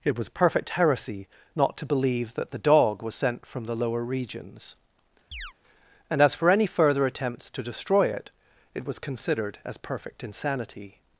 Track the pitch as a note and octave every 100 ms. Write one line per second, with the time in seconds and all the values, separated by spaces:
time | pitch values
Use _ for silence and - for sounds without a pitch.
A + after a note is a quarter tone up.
0 | D3+ A#2 A2 - F3 - - - E3+ B2+
1 | - G2+ F#2+ _ _ D#3 C#3 - C#3 C#3
2 | C3 B2 A#2 - - B2 D3 D3+ A#2 G#2
3 | A2+ - C3 A#2+ - C#3+ A2+ A#2 A#2 A#2
4 | A#2+ C3 A#2+ A2 G2 G2+ - - _ _
5 | _ _ _ - C6+ _ _ _ _ _
6 | _ D3 C#3+ - E3 G#3 G#3 - D3+ C#3
7 | C3+ C3 C3 A#2+ - - A#2 - - G3
8 | C3+ G#2 - _ _ _ _ - C3 B2+
9 | - B2+ - C3+ G#2 - - A2+ - B2+
10 | - - A2 G2+ D3 C3+ A2+ - G2+ _
11 | _